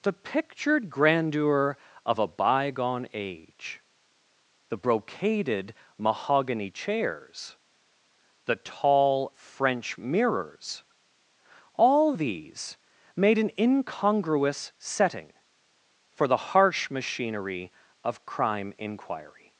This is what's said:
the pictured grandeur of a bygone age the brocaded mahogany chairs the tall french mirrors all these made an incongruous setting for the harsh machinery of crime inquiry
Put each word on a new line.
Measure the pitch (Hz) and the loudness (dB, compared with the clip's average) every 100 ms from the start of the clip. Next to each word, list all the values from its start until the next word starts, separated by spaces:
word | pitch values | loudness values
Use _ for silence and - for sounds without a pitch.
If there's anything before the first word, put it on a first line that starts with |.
the | 202 | -2
pictured | 180 - 285 320 - 294 302 202 | -4 -4 -4 -4 -6 0 0 0
grandeur | 131 151 165 160 147 147 143 139 139 - - - | 2 4 4 2 2 2 2 2 -2 -16 -8 -2
of | 110 | 0
a | |
bygone | 104 - 101 131 139 131 123 123 123 | 0 2 2 2 0 -2 -2 -2 -6
age | 107 98 85 82 _ - - _ _ _ _ _ _ _ _ _ | -6 -8 -10 -16 _ -16 -16 _ _ _ _ _ _ _ _ _
the | 90 | -4
brocaded | 123 113 - - 196 220 147 104 98 - - | 0 0 -2 -4 -2 0 0 -2 -4 -16 -20
mahogany | - 107 110 - 139 131 113 98 | -2 0 0 0 0 2 -4 -4
chairs | - - 220 151 76 - - - - _ _ _ _ _ _ _ _ | -8 -4 -2 -2 -4 -14 -18 -18 -20 _ _ _ _ _ _ _ _
the | - | -4
tall | 113 - - 143 139 139 135 135 | -4 -6 -2 4 4 4 2 -2
french | _ - - 135 123 - - | _ -20 0 0 0 -6 -8
mirrors | 117 175 240 117 78 71 - - _ _ _ _ _ _ _ - _ | -2 0 0 0 -4 -12 -14 -14 _ _ _ _ _ _ _ -20 _
all | - 240 285 311 | 2 4 6 2
these | 240 139 87 78 - - - _ _ _ | 2 -2 -4 -10 -14 -14 -16 _ _ _
made | - 202 220 | 2 4 4
an | 214 - | 0 2
incongruous | 233 269 262 - 202 214 160 151 139 143 - _ | 2 2 0 0 2 2 0 2 0 -2 -12 _
setting | - - 185 104 76 _ _ _ _ _ _ _ _ | -12 0 0 0 -16 _ _ _ _ _ _ _ _
for | - 139 | -2 2
the | 127 - | 2 2
harsh | 190 196 165 - | 4 4 2 -6
machinery | 131 - - 117 107 98 92 90 _ _ _ | -6 -6 -6 -4 -4 -6 -8 -10 _ _ _
of | 117 117 | -8 -8
crime | - - 120 104 98 - | -12 -4 -2 -2 -6 -8
inquiry | 107 104 - 80 76 - _ | -10 -10 -10 -12 -12 -20 _